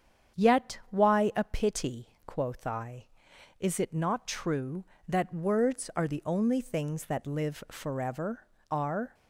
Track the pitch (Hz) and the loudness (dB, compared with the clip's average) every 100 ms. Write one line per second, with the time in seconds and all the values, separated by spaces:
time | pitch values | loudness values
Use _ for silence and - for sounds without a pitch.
0 | _ _ _ - 220 254 254 - - 196 | _ _ _ 4 6 6 2 -16 -6 4
1 | 208 214 214 220 208 - 214 - 139 117 | 6 6 4 0 -2 0 0 0 -4 -6
2 | 120 _ - - 127 127 127 113 117 123 | -14 _ -8 -4 -4 -2 -4 -4 -6 -14
3 | - - _ - - _ 190 175 180 160 | -18 -20 _ -20 -20 _ -2 0 -2 0
4 | 165 240 - - 175 147 131 170 - - | 0 -2 -4 -6 -2 -2 -2 -8 -10 -18
5 | - 185 180 175 180 214 247 254 - - | -2 -2 0 -2 0 2 2 0 -6 -2
6 | 160 147 - 180 226 262 - 160 147 156 | -2 -2 -2 0 2 0 0 -4 -2 -4
7 | - 143 143 147 151 147 - - 151 135 | -4 -4 -2 -2 -2 -4 -14 -8 -6 -2
8 | 127 127 180 240 _ _ _ 151 143 175 | -4 -4 -6 -6 _ _ _ -2 0 -2
9 | 247 _ | -4 _